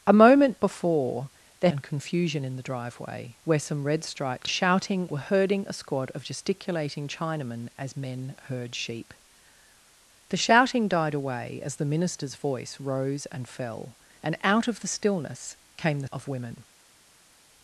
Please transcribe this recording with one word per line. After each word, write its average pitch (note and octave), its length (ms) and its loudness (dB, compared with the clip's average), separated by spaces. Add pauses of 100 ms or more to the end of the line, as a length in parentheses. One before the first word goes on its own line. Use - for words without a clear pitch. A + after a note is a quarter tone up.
A G3+ 60 8
moment B3 460 10
before C#3 680 0 (300)
there F3+ 100 6
and C#3 100 -2
confusion D3+ 640 -2
in C3 120 -6
the B2+ 80 -10
driveway A#2+ 800 -10
where D#3+ 160 4
some D3 240 -4
red D3+ 220 0
striped - 440 -6
shouting F#3 640 2
were D3 80 -4
herding G3 500 2
a - 60 -8
squad C3 380 -4
of - 120 -10
gesticulating D3+ 840 -4
Chinamen C3 580 -6 (100)
as C3+ 200 -8
men C3 480 -8
herd B2 300 -6
sheep. - 380 -8 (1160)
The F#3+ 80 -2
shouting A#3 500 6
died D#3+ 260 2
away B2 520 -4
as C#3 100 -6
the D#3 100 -2
minister's D3+ 500 -2
voice - 440 -6
rose C3+ 460 -2
and B2+ 200 -10
fell A#2 520 -10 (260)
and D#3 180 -4
out G#3+ 280 2
of G#3+ 100 -6
the - 80 -8
stillness F3 720 -4 (180)
came D3 240 2
the C3+ 120 -6
of C#3 160 -10
women. B2 380 -8 (1000)